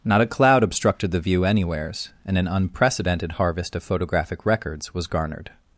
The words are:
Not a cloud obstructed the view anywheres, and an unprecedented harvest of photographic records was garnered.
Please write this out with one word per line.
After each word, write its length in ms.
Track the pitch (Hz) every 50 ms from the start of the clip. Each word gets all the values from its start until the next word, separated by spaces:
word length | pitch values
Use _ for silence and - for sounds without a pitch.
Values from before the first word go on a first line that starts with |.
| _
Not 180 | 110 101 104
a 40 | 117
cloud 380 | 113 - - 135 131 135 131 113
obstructed 480 | 92 - - - 107 98 _ - 92
the 80 | 82 90
view 260 | 80 95 92 90 92
anywheres, 640 | 92 107 107 90 85 82 76 76 80 - - - - _ _ _
and 120 | - 95
an 100 | 92 90
unprecedented 840 | 90 92 98 95 90 - - 123 131 - - 90 90 87 82 87 82 82
harvest 420 | - 95 87 80 90 87 - -
of 80 | 85 -
photographic 640 | - 98 85 87 82 - 85 80 - 87 - -
records 480 | 107 110 107 - 76 78 76 - - -
was 140 | 90 82
garnered. 440 | - - 82 80 78 - - - - - _ _ _ _